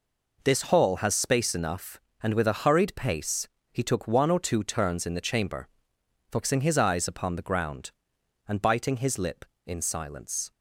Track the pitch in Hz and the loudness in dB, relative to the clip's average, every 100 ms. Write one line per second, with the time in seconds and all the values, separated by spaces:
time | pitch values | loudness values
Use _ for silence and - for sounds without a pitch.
0 | _ _ _ _ - 135 - 175 110 90 | _ _ _ _ 0 0 4 4 4 2
1 | 104 - - 123 - 87 80 90 - - | 0 0 2 0 2 -2 -2 -4 -8 -18
2 | _ _ 110 110 110 104 147 160 185 - | _ _ 0 2 2 2 4 4 2 -2
3 | 127 80 - - - _ _ - 120 117 | -2 -2 -4 -6 -8 _ _ -6 -2 -2
4 | - 120 147 175 - 113 101 - 95 87 | 2 2 4 2 0 0 0 0 0 0
5 | - 85 - 120 92 65 - _ _ _ | -4 -4 -2 -2 -2 -6 -10 _ _ _
6 | _ _ _ 117 - 139 151 143 104 90 | _ _ _ -4 0 0 2 4 2 2
7 | - - 92 85 - 92 78 67 - _ | -2 -4 -4 -4 -2 -2 -2 -6 -14 _
8 | _ _ _ _ - 104 110 117 - 131 | _ _ _ _ -6 0 2 2 0 -2
9 | 135 113 90 - - _ - 87 - 82 | -2 0 -4 -4 -18 _ -10 -6 -4 -6
10 | 76 71 - - - _ | -8 -10 -8 -8 -8 _